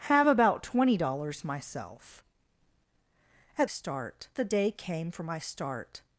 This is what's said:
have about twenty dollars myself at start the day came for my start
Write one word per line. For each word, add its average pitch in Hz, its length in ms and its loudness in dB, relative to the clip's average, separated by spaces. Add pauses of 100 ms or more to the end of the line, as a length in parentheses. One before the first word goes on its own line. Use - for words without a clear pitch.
have 285 220 6
about 233 380 6
twenty 247 320 4
dollars 147 480 -2
myself 131 800 -10 (1300)
at 285 120 2
start - 680 -10
the 262 80 -2
day 202 260 2
came 170 420 -6
for 175 120 -10
my 160 160 -6
start - 640 -10 (160)